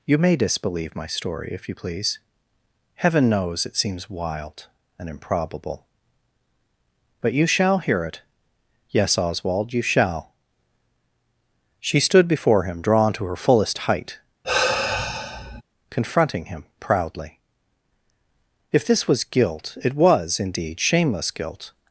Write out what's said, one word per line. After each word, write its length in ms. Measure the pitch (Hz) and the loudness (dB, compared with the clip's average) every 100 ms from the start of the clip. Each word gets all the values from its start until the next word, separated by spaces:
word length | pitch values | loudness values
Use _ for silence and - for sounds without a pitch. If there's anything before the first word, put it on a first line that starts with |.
You 120 | - 147 | 2 4
may 180 | 180 | 4
disbelieve 600 | 160 101 - 95 87 80 | 4 2 0 -4 -4 -6
my 120 | - 78 | -8 -8
story, 420 | - 92 82 80 | -6 -6 -6 -8
if 180 | 92 - | -10 -10
you 60 | |
please 460 | 98 92 87 104 - _ _ _ _ _ _ _ | -8 -8 -6 -6 -8 _ _ _ _ _ _ _
heaven 340 | - 180 160 123 | -2 2 4 4
knows 360 | 104 87 85 | 2 -2 -6
it 120 | - - | -6 -4
seems 320 | 107 90 - | -4 -6 -10
wild 580 | 90 82 78 76 - - _ _ - | -6 -6 -6 -8 -14 -20 _ _ -14
and 100 | 85 | -12
improbable! 760 | 73 - 90 80 76 76 73 _ _ _ _ _ _ _ _ _ _ _ _ _ _ | -12 -4 -2 -2 -8 -10 -10 _ _ _ _ _ _ _ _ _ _ _ _ _ _
but 120 | 120 | 0
you 120 | 127 | 2
shall 340 | 165 - 185 190 | 2 2 2 2
hear 260 | 160 98 | 0 0
it. 160 | 82 - _ _ _ _ _ _ _ | -2 -10 _ _ _ _ _ _ _
Yes, 260 | 113 95 - | 0 2 0
Oswald, 560 | 87 85 92 92 113 | 0 -2 -2 -2 -2
you 80 | 120 | -4
shall!" 520 | - 135 98 82 - _ _ _ _ _ _ _ _ _ _ _ _ _ _ _ | 0 2 2 0 -10 _ _ _ _ _ _ _ _ _ _ _ _ _ _ _
She 220 | - 151 | 0 0
stood 260 | - 190 175 | 6 6 6
before 360 | 156 - 104 | 2 4 4
him, 180 | 90 85 | 2 -4
drawn 320 | 107 110 110 | 2 4 4
to 120 | 101 | 0
her 120 | 92 90 | -6 -2
fullest 420 | - 120 95 - - | 4 4 4 -2 -2
height, 300 | 87 - - _ _ - - - - - - - - - - - - _ _ _ | -2 -2 -18 _ _ -4 -2 0 -2 -2 -4 -6 -8 -12 -14 -14 -16 _ _ _
confronting 580 | - 113 - 160 98 85 | -4 0 0 0 -2 -8
him 180 | 82 - _ | -12 -14 _
proudly. 600 | - 98 82 85 76 _ _ _ _ _ _ _ _ _ _ _ _ _ _ | 0 0 0 -8 -12 _ _ _ _ _ _ _ _ _ _ _ _ _ _
If 140 | 151 | 0
this 220 | - 233 - | 2 0 2
was 160 | 131 | 0
guilt, 540 | - 127 101 80 - - | 0 2 2 0 -14 -6
it 120 | - | -4
was, 440 | 147 180 135 82 - | 4 6 6 2 -4
indeed, 400 | 95 90 80 80 | -4 -4 -6 -4
shameless 520 | - 165 160 90 - | 0 2 2 -2 -6
guilt. 400 | - 80 - - _ _ | -8 -10 -10 -18 _ _